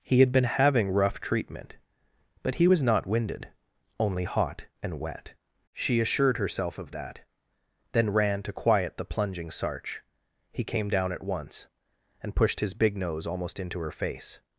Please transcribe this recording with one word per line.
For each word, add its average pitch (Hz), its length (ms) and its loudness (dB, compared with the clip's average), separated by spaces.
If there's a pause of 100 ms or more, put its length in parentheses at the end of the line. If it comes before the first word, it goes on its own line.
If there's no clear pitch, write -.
He 127 180 6
had 127 100 8
been 127 120 4
having 127 460 2
rough 98 300 2
treatment. - 580 -4 (680)
But 127 120 -2
he 170 120 4
was 180 160 6
not 113 240 2
winded 107 440 -2 (500)
only 95 240 0
hot 87 400 -2 (180)
and 85 160 -6
wet. - 360 -8 (400)
She 120 260 0
assured 127 380 2
herself 92 400 -2
of 85 140 -10
that, 73 280 -10 (720)
then 113 180 2
ran 101 340 2
to 101 80 -6
quiet 101 440 2
the 101 80 -6
plunging 90 460 -4
Sarch. - 520 -6 (520)
He 113 100 -4
came 107 240 -2
down 92 240 0
at - 100 -6
once, 85 460 -6 (540)
and 107 120 -6
pushed - 280 4
his 98 100 -2
big 104 240 2
nose 85 300 -2
almost 90 340 -4
into 90 200 -4
her 80 120 -4
face. - 480 -6 (180)